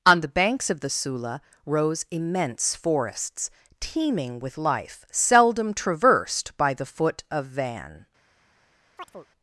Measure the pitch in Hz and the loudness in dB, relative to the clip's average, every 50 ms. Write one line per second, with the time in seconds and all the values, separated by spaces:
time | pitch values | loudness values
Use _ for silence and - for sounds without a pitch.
0 | _ 185 175 170 156 143 _ 180 185 214 254 269 - - 185 147 - 139 - - | _ 6 6 6 2 -2 _ 2 2 2 2 -2 -2 -4 -4 -4 -4 -6 -4 -4
1 | - 143 131 123 120 117 120 135 _ _ _ _ _ 147 147 151 151 156 160 160 | -4 -4 -6 -6 -6 -6 -8 -8 _ _ _ _ _ -2 0 2 2 0 -2 -4
2 | - _ 175 165 165 165 180 185 170 127 113 - - - - - - 170 156 143 | -8 _ -6 -6 -4 -2 -2 -2 -2 -2 -4 -4 -4 -4 -4 -2 -2 0 0 0
3 | 120 104 - - - - _ - - - - _ _ _ _ _ - - - 320 | 0 -2 -6 -8 -10 -10 _ -8 -10 -10 -10 _ _ _ _ _ -12 -6 -4 -2
4 | 320 302 254 175 131 123 120 120 127 131 - - 156 156 135 110 - - - - | -2 0 0 -2 -4 -6 -8 -8 -8 -10 -8 -2 0 0 0 0 -4 -10 -18 -20
5 | - _ - - - - 247 240 240 233 226 226 220 214 208 - - 196 170 156 | -20 _ -2 0 2 6 8 8 8 8 4 0 -4 -4 -4 -2 -2 -2 0 4
6 | 220 262 208 107 90 - - - - - - - 147 139 135 - 139 - - - | 6 6 6 6 2 -2 -6 -6 -6 -8 -2 0 0 0 0 -2 -8 -10 -2 0
7 | 160 160 - - - _ 160 151 135 135 127 139 131 123 120 101 67 76 78 76 | 0 0 0 -4 -10 _ -6 -6 -6 -4 -6 -4 -4 -4 -6 -10 -12 -14 -16 -20
8 | 104 _ _ _ _ _ _ _ _ _ _ _ _ _ _ _ _ _ _ - | -20 _ _ _ _ _ _ _ _ _ _ _ _ _ _ _ _ _ _ -20
9 | 359 - - 190 143 _ _ _ | -20 -18 -18 -20 -20 _ _ _